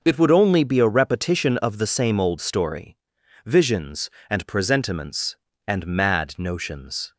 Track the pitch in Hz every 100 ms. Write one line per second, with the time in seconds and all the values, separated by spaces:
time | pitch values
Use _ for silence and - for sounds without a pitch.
0 | 175 143 156 170 208 175 131 127 113 113
1 | 135 120 - 175 139 120 117 104 110 -
2 | 117 104 92 85 - 101 80 78 - _
3 | _ _ _ _ - 165 139 101 71 76
4 | - - _ 104 - 101 95 139 123 85
5 | 71 - - - _ _ - 98 85 90
6 | 98 87 76 - 90 87 - 76 67 -
7 | -